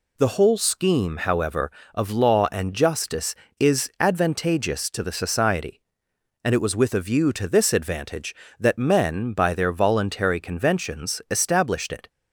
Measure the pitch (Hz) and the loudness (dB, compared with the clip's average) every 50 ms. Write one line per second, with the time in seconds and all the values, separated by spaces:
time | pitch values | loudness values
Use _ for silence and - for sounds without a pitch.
0 | _ _ _ _ 139 123 - - 196 214 226 202 - - - _ 180 190 180 135 | _ _ _ _ 0 0 4 4 4 4 4 2 0 -4 -4 _ 2 2 2 2
1 | 98 85 78 78 - 92 90 87 82 78 - 76 69 73 _ - - - - - | 2 0 -2 -4 0 0 2 2 0 -2 -2 -4 -4 -4 _ -18 -20 -10 -6 -6
2 | 107 98 107 117 123 120 113 107 101 - - 98 92 92 92 107 147 165 156 - | -4 -2 0 2 4 4 6 4 4 2 0 -4 -6 -4 0 2 2 2 2 -2
3 | - - - 80 80 - - - - _ _ _ 135 143 143 131 - - _ _ | -6 -6 -6 -6 -6 -6 -10 -12 -20 _ _ _ 2 2 2 2 -4 -8 _ _
4 | 160 196 190 170 175 165 151 - - 170 170 151 110 87 71 - - - - - | 0 0 2 2 0 0 0 -2 -2 0 0 0 -2 -4 -4 -4 -6 -8 -6 -6
5 | 90 78 - - 92 - - - 113 110 98 80 73 76 _ _ _ _ _ _ | -6 -6 -6 -6 -6 -4 0 2 2 2 2 0 -4 -8 _ _ _ _ _ _
6 | _ _ _ _ _ _ _ _ - 120 117 123 - 104 92 107 127 120 - 101 | _ _ _ _ _ _ _ _ 0 0 2 2 0 0 2 0 0 2 0 -4
7 | 87 98 117 143 165 147 120 - 104 87 127 208 220 - - 95 80 - 85 73 | -2 0 0 0 2 0 0 -2 -4 2 2 2 2 2 0 0 -2 -2 -6 -6
8 | 71 - - 78 - - - - - - - _ 107 120 - - 123 151 196 190 | -6 -10 -10 -10 -10 -12 -14 -16 -20 -20 -12 _ 0 0 0 2 0 2 2 2
9 | 110 82 80 92 113 123 104 95 90 87 87 92 90 90 87 87 101 101 113 110 | 2 0 -2 -4 -6 -4 0 0 0 0 2 0 0 -2 2 2 2 2 4 2
10 | 101 101 - - 98 95 87 85 - - 87 85 110 151 185 180 - - 80 76 | 0 -2 -2 -2 0 0 0 -2 -4 -8 -6 -2 0 0 0 -2 -4 -8 -10 -8
11 | 73 - - - - _ - - - - 175 180 180 117 92 80 - - - - | -8 -8 -8 -8 -6 _ -2 -2 0 0 2 0 2 0 -2 -4 -4 -8 -10 -12
12 | - _ _ _ _ _ | -12 _ _ _ _ _